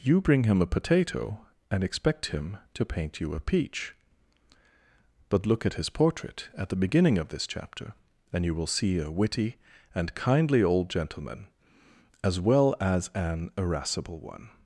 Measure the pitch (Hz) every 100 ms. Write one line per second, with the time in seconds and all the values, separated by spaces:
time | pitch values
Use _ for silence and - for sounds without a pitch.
0 | 127 180 190 139 113 95 87 - - 175
1 | 175 62 57 107 - _ _ 98 92 -
2 | 156 151 - 76 76 101 _ - 120 90
3 | 78 - 80 80 - 185 - - - -
4 | _ _ _ _ _ _ _ _ _ _
5 | _ _ _ 101 104 113 98 - 80 -
6 | 160 - - - - - 95 92 95 156
7 | 180 98 76 76 - - - - - -
8 | _ _ _ 90 87 82 80 - 101 90
9 | 76 82 107 - 110 - _ - _ -
10 | 85 - 127 139 160 131 92 90 92 92
11 | 76 - 65 - 98 _ _ _ _ _
12 | _ _ 98 90 95 135 139 - 95 92
13 | - 101 85 82 85 - 90 76 - -
14 | 73 82 - 50 117 _